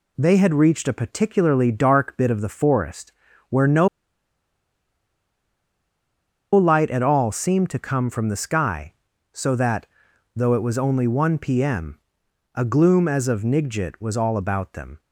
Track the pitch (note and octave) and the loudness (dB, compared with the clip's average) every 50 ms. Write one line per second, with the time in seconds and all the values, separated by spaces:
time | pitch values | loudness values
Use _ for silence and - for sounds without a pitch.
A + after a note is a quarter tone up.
0 | _ _ _ - C3 E3+ G3 F#3+ G3 F#3+ D#3 C#3+ D3+ D#3+ D#3+ - - C#3 A#2 - | _ _ _ -2 2 4 4 4 4 4 4 4 4 4 2 0 -4 -6 -4 -4
1 | B2 - - - A3 A3 - G#3 F3 D#3+ C#3+ B2+ B2+ A#2+ A2+ G#2+ C3+ C3 C#3 C#3 | -6 -6 -2 -4 -4 -2 0 0 2 2 2 4 2 2 2 2 2 4 4 4
2 | C3+ - _ - B2+ A#2+ A#2 G#2 G#2 G#2 - - D3 D3 C#3 A2+ E2 D2 - - | 2 -2 _ -2 0 0 0 -2 -4 -8 -4 -2 0 2 2 2 0 -4 -10 -16
3 | - _ _ _ _ _ _ _ _ _ B2 C3 C3+ C#3+ D3 D#3 F3 G3 _ _ | -20 _ _ _ _ _ _ _ _ _ 0 0 2 2 4 2 2 0 _ _
4 | _ _ _ _ _ _ _ _ _ _ _ _ _ _ _ _ _ _ _ _ | _ _ _ _ _ _ _ _ _ _ _ _ _ _ _ _ _ _ _ _
5 | _ _ _ _ _ _ _ _ _ _ _ _ _ _ _ _ _ _ _ _ | _ _ _ _ _ _ _ _ _ _ _ _ _ _ _ _ _ _ _ _
6 | _ _ _ _ _ _ _ _ _ _ G3+ G3+ F#3 E3 D#3 D#3 D#3 - B2 B2+ | _ _ _ _ _ _ _ _ _ _ 2 4 4 4 4 2 2 0 0 0
7 | B2 C3+ D3 C#3 B2 A2 G2+ - - F3+ F#3 F#3+ F#3 F3 - B2 - - C#3 C3 | 2 2 2 2 0 -2 -4 -4 -2 -2 0 0 0 -2 -4 -8 -6 -4 -4 -2
8 | B2+ A#2+ - - A2 A2 G2+ - - - - D#3+ D3+ A2+ E2+ D2+ D2+ D#2+ _ _ | -2 -2 -4 -4 -4 -4 -4 -6 -6 -4 -2 -2 -2 -2 -4 -6 -10 -16 _ _
9 | _ _ _ _ _ _ _ - - C#3 C3 A#2+ B2+ A#2+ A2+ - - _ _ _ | _ _ _ _ _ _ _ -6 -4 -2 -2 0 0 -2 -2 -4 -6 _ _ _
10 | _ _ _ _ _ _ _ A#2 B2 A#2+ A#2+ A2+ G#2 A#2+ A2 B2+ C3 C3+ C3+ C3 | _ _ _ _ _ _ _ -2 0 0 0 0 0 -2 -2 -2 -2 -2 0 0
11 | B2 A#2+ A#2 C3+ D#3 E3 E3 C#3+ - - C3 B2 C3+ D3 B2+ F#2 D#2+ D2+ C#2+ _ | 0 0 0 0 0 0 -2 -2 -2 -2 -2 0 0 -2 -2 -4 -6 -10 -14 _
12 | _ _ _ _ _ _ _ _ _ _ _ A#2+ B2 A#2 A#2+ D3 E3 F3+ F#3 F3+ | _ _ _ _ _ _ _ _ _ _ _ -6 -4 0 2 4 4 4 4 4
13 | F3 D#3+ C#3+ C#3 A#2+ C3 A#2+ G2+ G#2 A#2 C3 D#3 D3+ B2+ A2 G#2 F#2 E2 - _ | 2 0 -2 -2 -2 -2 -2 -2 -2 -2 -2 -2 -2 -4 -4 -6 -6 -6 -8 _
14 | G#2+ A2+ G2+ A#2+ A2+ A2+ A2+ G#2 F#2 G2+ G2 G2 F#2 _ - - C#2 B1+ C#2+ - | -8 -6 -4 -2 -2 -2 -2 -2 -2 -2 -4 -4 -4 _ -12 -16 -16 -16 -18 -20
15 | _ _ | _ _